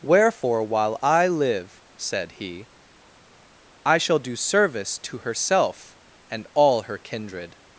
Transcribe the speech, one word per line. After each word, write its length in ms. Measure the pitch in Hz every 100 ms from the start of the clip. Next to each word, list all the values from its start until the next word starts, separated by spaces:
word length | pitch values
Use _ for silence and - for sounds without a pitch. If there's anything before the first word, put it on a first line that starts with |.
"Wherefore 600 | 127 185 220 - 127 110
while 340 | 110 110 107 110
I 260 | 139 165 180
live," 560 | 165 135 101 92 - _
said 380 | - - 104 85
he, 360 | - 95 87 113 - _ _ _ _ _ - - _ _ -
"I 140 | 143 160
shall 200 | - 156
do 160 | 127
service 640 | 120 - 202 196 113 98 -
to 200 | - 123
herself 800 | 120 113 - 190 110 - - - - _ _
and 180 | 113 -
all 280 | 147 147 120
her 160 | 104 101
kindred." 600 | - 117 107 92 85 85 -